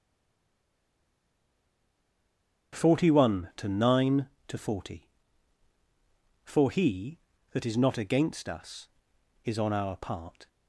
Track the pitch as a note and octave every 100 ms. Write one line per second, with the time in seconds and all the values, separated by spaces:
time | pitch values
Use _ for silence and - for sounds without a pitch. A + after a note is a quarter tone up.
0 | _ _ _ _ _ _ _ _ _ _
1 | _ _ _ _ _ _ _ _ _ _
2 | _ _ _ _ _ _ _ - E3 E3
3 | F3 D3 B2 G2 F2 - G#2+ G2 A#2+ B2+
4 | C3+ C#3 C#3 _ - - - G2 - F2+
5 | _ _ _ _ _ _ _ _ _ _
6 | _ _ _ _ - D#3 C3 F#3 E3 F#2
7 | A2+ E3 _ _ _ C3 A#2 A2+ C3 A#2+
8 | G2+ C3 D#3 - - E2 - - - _
9 | _ _ _ _ - A2 G#2+ G#2 G2 F#2
10 | - F#2+ E2+ _ - _